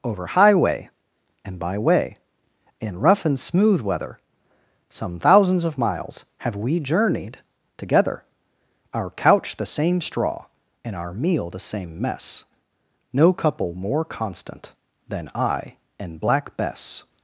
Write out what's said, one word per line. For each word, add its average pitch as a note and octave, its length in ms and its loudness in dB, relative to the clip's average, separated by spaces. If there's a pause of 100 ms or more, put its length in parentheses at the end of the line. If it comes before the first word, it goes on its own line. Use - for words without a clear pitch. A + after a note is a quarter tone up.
Over F#2 240 -4
highway F3 600 4 (560)
and F#2 140 -10
by F2 180 -2
way, G#2+ 400 0 (640)
in G2 200 -6
rough E3+ 260 4
and C#3 140 2
smooth G3 420 2
weather, D#2 380 -4 (680)
Some F2 300 -8
thousands F3+ 480 6
of D#3+ 120 -4
miles F2+ 480 -4 (140)
have A2 160 -4
we B2 240 -2
journeyed C#3 600 -2 (380)
together; - 460 0 (680)
Our G2 180 -4
couch - 460 2
the G#2 80 -4
same E3+ 360 0
straw, F#2+ 440 -4 (400)
and G#2+ 100 -6
our F2 180 -6
meal A#2 380 -2
the F#2+ 80 -10
same F2+ 420 -6
mess - 440 -4 (680)
No D#3+ 200 6
couple A#2+ 420 -2
more G#2+ 320 -4
constant - 680 -10 (340)
than E2+ 260 -8
I A2+ 440 -4 (220)
and E2 220 -8
Black B2+ 380 -2
Bess. - 480 -4 (180)